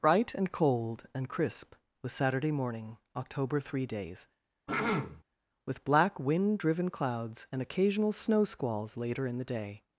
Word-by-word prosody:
Bright 175 +10 +6
and 190 -2 -1
cold 115 -7 +1
and 130 -2 -4
crisp - - -3 0.3
was 130 - -5
Saturday 135 +3 +1
morning 115 -6 -3 0.2
(October 135 +3 -2
three 135 -1 -3
days), 100 -7 -8 1.4
with 135 -1 -6
black 155 +8 +6
wind 185 +9 +2
driven 175 +2 +2
clouds 120 -8 -4
and 130 - -3
occasional 205 +9 +2
snow 215 0 +3
squalls 110 - -3
later 120 +3 -2
in 125 0 -3
the 130 - -7
day. 105 -3 -5
135 Hz, 145 wpm, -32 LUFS, 120-165 Hz, 1.4 s, Bright